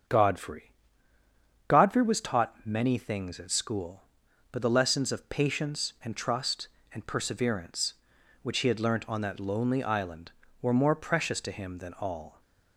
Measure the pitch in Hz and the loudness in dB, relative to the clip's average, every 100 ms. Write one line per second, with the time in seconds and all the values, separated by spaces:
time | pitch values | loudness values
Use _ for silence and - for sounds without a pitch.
0 | _ 117 101 90 - - - _ _ _ | _ 6 6 4 -8 -12 -16 _ _ _
1 | _ _ _ _ _ _ _ 147 196 247 | _ _ _ _ _ _ _ 8 8 6
2 | 226 220 - 123 113 - 110 107 127 120 | 2 0 2 2 2 -4 -4 0 2 0
3 | - 104 92 85 90 - - 104 85 98 | -2 -4 -4 -10 -4 -4 -2 -4 -4 -12
4 | _ _ _ _ _ 123 117 123 127 143 | _ _ _ _ _ -2 4 4 4 0
5 | 131 117 _ - 143 - 147 147 - - | 0 -4 _ 0 0 0 -4 -4 -8 -8
6 | 117 107 - 123 - - - _ _ 110 | -8 -6 -2 -2 -2 -6 -10 _ _ -12
7 | - 117 - 101 123 101 85 - - - | -6 -4 -4 -2 0 -2 -6 -6 -6 -6
8 | _ _ _ _ - - 127 107 113 113 | _ _ _ _ -6 0 0 2 2 0
9 | - 110 104 92 98 104 123 131 110 107 | -2 -4 -4 -4 -4 0 0 0 0 -2
10 | 90 82 85 - - _ 127 123 143 151 | -2 -8 -16 -20 -20 _ 0 4 4 0
11 | - 165 - 120 - 92 95 90 90 - | 0 -2 0 -4 -6 -8 -8 -8 -12 -6
12 | 98 82 78 - _ _ _ | -6 -6 -12 -20 _ _ _